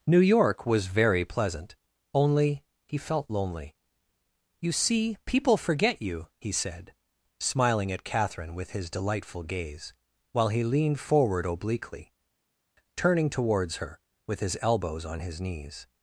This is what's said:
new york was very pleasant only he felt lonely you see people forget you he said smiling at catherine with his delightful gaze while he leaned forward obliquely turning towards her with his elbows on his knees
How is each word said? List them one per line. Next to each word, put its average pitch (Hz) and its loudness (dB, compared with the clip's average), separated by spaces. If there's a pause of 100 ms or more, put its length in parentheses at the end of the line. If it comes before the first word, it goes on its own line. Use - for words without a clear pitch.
new 170 8
york 185 4
was 110 2
very 95 4
pleasant 90 -4 (360)
only 147 2 (240)
he - -6
felt - -4
lonely 87 -4 (840)
you 170 -4
see 226 -2
people 247 2
forget 175 0
you 85 -4 (120)
he 107 -4
said 87 -6 (440)
smiling 113 2
at 95 -6
catherine 87 -2
with 90 -6
his 92 -6
delightful 98 -4
gaze 82 -8 (380)
while 113 2
he 113 2
leaned 147 2
forward 107 2
obliquely 90 -4 (840)
turning 170 2
towards 104 0
her 78 -10 (280)
with 104 -6
his 95 -4
elbows 90 -2
on 82 -8
his 82 -8
knees 78 -10 (140)